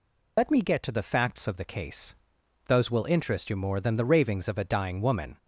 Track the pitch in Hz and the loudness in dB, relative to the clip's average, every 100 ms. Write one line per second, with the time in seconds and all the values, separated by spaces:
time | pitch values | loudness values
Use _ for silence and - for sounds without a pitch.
0 | _ _ _ - 240 294 190 160 - 113 | _ _ _ -2 4 2 4 0 0 -4
1 | - 127 120 - - 92 90 107 71 - | 0 0 0 -2 -6 -6 -8 -6 -8 -10
2 | - - _ _ _ _ - 123 117 117 | -12 -14 _ _ _ _ 2 2 4 0
3 | 107 170 - 98 - 98 98 98 110 113 | 2 0 2 -4 -2 -4 -2 0 0 0
4 | 120 160 120 98 90 104 95 104 95 92 | 4 4 4 0 -2 -4 -2 -2 -2 -2
5 | 117 107 67 - | -2 -2 -6 -14